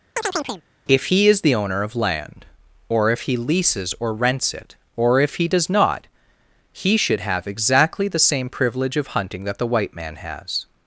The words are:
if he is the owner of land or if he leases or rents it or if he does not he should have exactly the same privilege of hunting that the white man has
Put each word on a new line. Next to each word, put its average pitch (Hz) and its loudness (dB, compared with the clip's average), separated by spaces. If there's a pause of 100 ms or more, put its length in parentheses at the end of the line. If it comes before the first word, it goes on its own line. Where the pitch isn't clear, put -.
(880)
if 135 4
he 196 4
is 208 4
the 139 2
owner 101 -2
of 110 -8
land 92 -4 (420)
or 110 2
if 117 -2
he 127 0
leases 120 -2
or 113 -2
rents 123 -2
it - -14 (200)
or 120 4
if 147 2
he 170 0
does 165 0
not 175 2 (640)
he - 0
should 113 0
have 95 -2
exactly 131 2
the 175 -2
same 131 0
privilege 127 0
of 147 -2
hunting 95 -4
that 101 -4
the 123 0
white 113 0
man 82 -8
has - -8 (180)